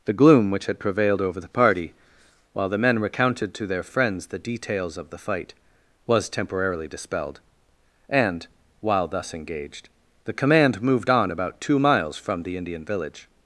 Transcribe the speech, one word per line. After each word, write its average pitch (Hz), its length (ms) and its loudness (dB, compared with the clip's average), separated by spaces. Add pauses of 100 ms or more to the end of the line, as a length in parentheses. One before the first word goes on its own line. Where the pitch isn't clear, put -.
The 110 80 0
gloom 123 360 8
which 98 160 -2
had - 140 -4
prevailed 101 420 0
over 92 180 -2
the 82 100 -12
party, 98 440 2 (600)
while 98 160 -2
the 104 100 -2
men 117 200 2
recounted 113 540 -2
to 107 140 -6
their 92 160 -4
friends 104 440 -2
the 95 120 -10
details 95 580 -6
of 78 140 -12
the 85 60 -14
fight 90 360 -8 (540)
was 113 220 2
temporarily 92 580 -4
dispelled; 71 520 -8 (720)
and, 101 380 -2 (320)
while 98 280 0
thus 85 280 -6
engaged, 76 540 -10 (360)
the 110 80 -6
command 139 480 4
moved 123 300 0
on 113 180 2
about 87 320 -6
two 147 160 2
miles 127 400 2
from 92 240 -4
the 90 160 -6
Indian 85 260 -8
village. 80 460 -8 (160)